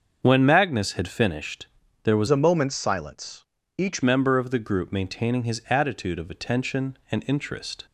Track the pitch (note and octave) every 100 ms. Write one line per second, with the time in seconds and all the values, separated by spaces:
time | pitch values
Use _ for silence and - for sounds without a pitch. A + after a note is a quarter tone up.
0 | _ _ B2 C3 C3+ E3 G3 A#2+ G2 -
1 | F2 - G#2+ D#2 - - - _ _ _
2 | - G#2+ G#2+ C#3+ D#3+ F3 C3+ - - F#2+
3 | D2 - - - _ _ _ - F#3+ -
4 | B2 C3 C3 C3 B2+ B2+ G#2+ F#2+ E2 G2
5 | F#2+ - A#2 B2 A#2 A2+ - C3 D3 G#2
6 | F#2 E2+ D#2+ - - B2 B2+ C3+ C3+ C3
7 | _ G#2+ - C#3 - - - - -